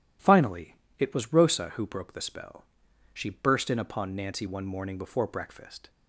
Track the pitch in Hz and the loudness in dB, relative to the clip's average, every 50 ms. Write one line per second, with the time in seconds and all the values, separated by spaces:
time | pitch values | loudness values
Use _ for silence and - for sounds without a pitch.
0 | _ _ _ _ - - 196 190 143 104 90 87 85 - - _ _ _ _ _ | _ _ _ _ 6 8 8 8 8 4 -2 -10 -12 -16 -20 _ _ _ _ _
1 | 139 131 - 139 110 - 151 165 170 156 - - 90 80 - - 107 - - 95 | -4 -2 -2 -6 -6 4 6 6 6 6 4 -2 -4 -8 -6 -8 -8 -6 -6 -10
2 | 90 - _ - - - _ - - - - - _ _ _ _ _ _ _ _ | -12 -10 _ -10 -10 -10 _ -14 -16 -16 -20 -20 _ _ _ _ _ _ _ _
3 | _ _ _ - - 104 95 _ - 139 135 123 - - 127 117 104 - - 113 | _ _ _ -8 -8 -8 -8 _ 0 2 2 2 0 -2 -2 -4 -4 -6 -6 -6
4 | 101 95 95 98 98 98 95 - 107 95 95 98 98 98 95 95 98 98 95 92 | -6 -6 -6 -6 -8 -8 -8 -8 -8 -8 -8 -8 -8 -6 -6 -6 -8 -8 -8 -10
5 | 95 - - 131 110 - - 95 82 - - - - - - - - _ _ _ | -10 -6 -2 -4 -4 -2 -4 -10 -10 -10 -16 -20 -20 -20 -20 -20 -20 _ _ _
6 | _ | _